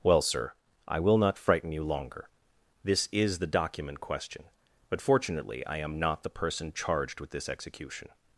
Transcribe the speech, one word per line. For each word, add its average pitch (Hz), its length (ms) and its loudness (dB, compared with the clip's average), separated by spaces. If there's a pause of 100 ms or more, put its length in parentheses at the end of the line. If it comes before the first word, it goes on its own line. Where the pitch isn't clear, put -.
Well, 85 180 8
sir, - 320 -4 (340)
I 78 120 -2
will 104 200 6
not 98 180 4
frighten 85 340 2
you 78 120 -4
longer. 71 460 -6 (540)
This 95 280 2
is 104 260 2
the 87 100 -2
document 78 520 -2
question, - 460 -8 (440)
but - 100 -2
fortunately 80 680 0
I 78 100 -4
am 76 220 -4
not 80 260 0
the 80 60 -6
person 82 440 -4
charged 73 460 -2
with 73 120 -12
this - 180 -6
execution. - 600 -10 (280)